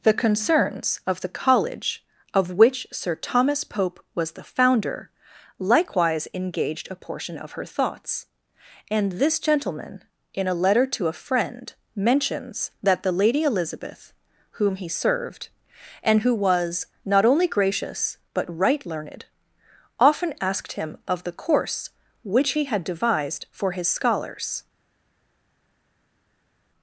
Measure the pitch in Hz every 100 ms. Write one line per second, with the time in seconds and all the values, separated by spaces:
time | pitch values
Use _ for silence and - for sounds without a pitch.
0 | 220 214 226 208 - 311 180 - - -
1 | - 180 180 - - 247 165 - - -
2 | _ _ _ 190 175 180 233 269 - -
3 | 185 160 - 240 262 285 - 220 185 -
4 | _ - 165 - - - 254 247 147 -
5 | - _ _ - - _ 185 254 349 185
6 | 165 160 - 180 185 170 143 156 - 180
7 | - - - 165 156 - 165 - 262 -
8 | - - - _ _ _ - - _ 214
9 | 202 180 302 311 - 294 214 151 - -
10 | _ _ _ - 185 175 185 220 262 -
11 | 170 160 - 254 165 - - _ _ -
12 | 202 277 - 165 - - - _ 196 185
13 | 190 175 208 277 311 202 165 - - -
14 | - _ _ _ _ - 202 190 - -
15 | 226 151 - - - _ _ - - -
16 | - 220 233 226 196 180 175 175 - _
17 | 190 196 220 294 349 - 196 - - -
18 | - - _ - - 165 196 285 175 156
19 | 156 - - _ _ _ _ _ _ -
20 | 269 302 339 - 190 196 - - 156 -
21 | - 180 175 - - 262 - - - _
22 | _ _ 208 214 285 202 202 208 170 165
23 | 233 175 147 - - - 196 175 175 -
24 | 247 185 - - - - _ _ _ _
25 | _ _ _ _ _ _ _ _ _ _
26 | _ _ _ _ _ _ _ _